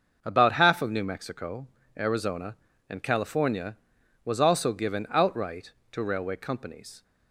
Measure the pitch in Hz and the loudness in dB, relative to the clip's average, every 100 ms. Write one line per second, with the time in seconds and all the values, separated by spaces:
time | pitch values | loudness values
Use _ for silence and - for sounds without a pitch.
0 | _ _ 113 101 120 - 175 170 123 110 | _ _ 0 6 6 8 6 6 -2 -2
1 | 95 92 - - 87 113 135 _ _ - | -2 -6 -10 -10 -10 -10 -14 _ _ -4
2 | 107 113 104 87 92 107 _ _ _ 98 | 0 0 -2 -4 -8 -12 _ _ _ -10
3 | - 117 104 156 143 101 92 104 _ _ | -2 0 0 0 0 -2 -6 -12 _ _
4 | _ _ - 113 156 175 135 101 107 101 | _ _ -6 2 4 4 0 -2 -4 -4
5 | - 151 185 - 92 87 - _ _ - | 0 2 2 0 -6 -8 -16 _ _ -6
6 | 104 95 90 95 - 127 85 80 - - | -2 -2 -4 -6 -6 -8 -8 -16 -18 -20
7 | _ _ _ | _ _ _